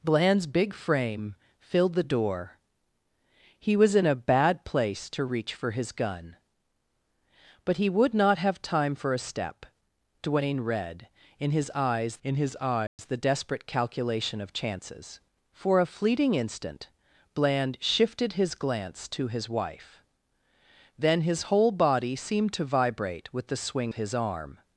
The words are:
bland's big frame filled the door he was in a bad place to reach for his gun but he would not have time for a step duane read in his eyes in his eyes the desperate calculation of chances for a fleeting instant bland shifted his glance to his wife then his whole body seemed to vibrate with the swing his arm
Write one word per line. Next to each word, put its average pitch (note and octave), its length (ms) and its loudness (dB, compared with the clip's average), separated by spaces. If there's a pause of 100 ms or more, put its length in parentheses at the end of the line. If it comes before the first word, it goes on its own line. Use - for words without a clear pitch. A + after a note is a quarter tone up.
bland's E3+ 440 4
big F#3 260 2
frame A2 640 -2 (240)
filled F3+ 340 2
the F3 100 2
door G#2+ 540 0 (1000)
he G#3 180 2
was G#3 160 6
in G3 140 6
a C#3+ 80 4
bad C#3 500 2
place A2 460 -2
to D3 120 -4
reach B2 300 -4
for B2 180 -4
his A2+ 200 -4
gun E2+ 460 -6 (1300)
but F3+ 120 0
he G3+ 100 2
would A3 280 2
not G3+ 240 4
have F#3+ 240 0
time D3 320 0
for C3+ 180 -2
a B2 60 0
step - 480 -8 (560)
duane C#3+ 380 0
read G2 460 -4 (320)
in C#3+ 120 0
his D3+ 240 0
eyes A#2 480 0
in C3+ 120 -2
his C#3+ 260 -2
eyes A#2+ 440 -2
the C3 120 -4
desperate C#3 500 -2
calculation A#2+ 760 -2
of G2+ 120 -10
chances - 680 -10 (340)
for F#3+ 260 2
a F3+ 60 4
fleeting A#3+ 480 0
instant A2 560 -4 (460)
bland C#3 440 2
shifted - 540 0
his F#3 220 0
glance A2 540 -6
to C3+ 180 -4
his A2+ 200 -4
wife G2+ 540 -6 (960)
then D#3+ 240 2
his E3 220 0
whole G#3+ 280 2
body C3+ 440 0
seemed G#3 380 -2
to E3 120 -4
vibrate B2 680 -2
with B2 160 -6
the C3+ 100 -4
swing A#2+ 360 -4
his G#2+ 200 -6
arm F#2+ 460 -4 (180)